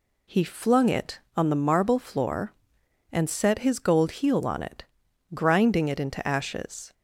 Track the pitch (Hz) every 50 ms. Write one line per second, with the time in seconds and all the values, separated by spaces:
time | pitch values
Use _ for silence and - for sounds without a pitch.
0 | _ _ _ _ _ _ - 196 170 - - - - 220 247 262 262 214 - -
1 | - - - - _ _ _ - 165 156 147 143 143 147 156 175 196 220 240 254
2 | - - - 143 127 - 73 85 202 214 _ _ _ _ _ _ _ _ _ _
3 | _ _ - 165 160 151 - - - 202 214 - - 269 247 - _ - 165 160
4 | 160 165 - - - 285 262 170 147 123 76 - - - - - - _ _ _
5 | _ _ _ _ _ _ 165 - 160 160 165 185 220 240 196 170 156 147 139 147
6 | 143 135 - - - 143 139 139 139 - - - - - - - - - _ _